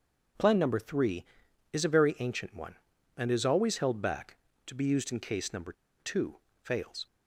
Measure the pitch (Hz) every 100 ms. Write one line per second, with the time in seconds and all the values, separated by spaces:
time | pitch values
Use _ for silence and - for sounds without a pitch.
0 | _ _ _ - 202 214 139 110 - 143
1 | 120 87 - _ _ _ _ 156 160 156
2 | 147 - 123 - - 85 80 - _ _
3 | _ - 120 120 131 165 226 - 139 110
4 | 98 78 - - _ _ - 127 139 139
5 | - 120 - 101 - 95 85 - _ _
6 | - 196 95 - _ _ - 120 - -
7 | - _